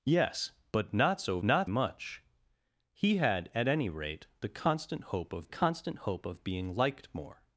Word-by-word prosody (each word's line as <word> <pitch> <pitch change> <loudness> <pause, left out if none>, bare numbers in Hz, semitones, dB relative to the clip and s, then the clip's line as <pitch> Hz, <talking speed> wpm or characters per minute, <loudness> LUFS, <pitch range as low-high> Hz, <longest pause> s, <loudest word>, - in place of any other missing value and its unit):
Yes; 165 +5 +3 0.2
but 110 -1 0
not 190 - +4
so 95 -2 -1
not - - +4
much!" - - -2 0.7
He 205 0 +3
had, 95 - +2
at 115 +2 +1
any 145 -3 +3
rate, 75 -1 -7
the - - -4
constant 155 -1 -1
hope 85 -4 -5
of 85 -1 -9
constant 165 -1 -1
hope 95 -4 -4
of 90 -1 -8
being 90 -1 -4
liked 135 +2 +1
more. - - -11
120 Hz, 165 wpm, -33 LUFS, -, 0.7 s, not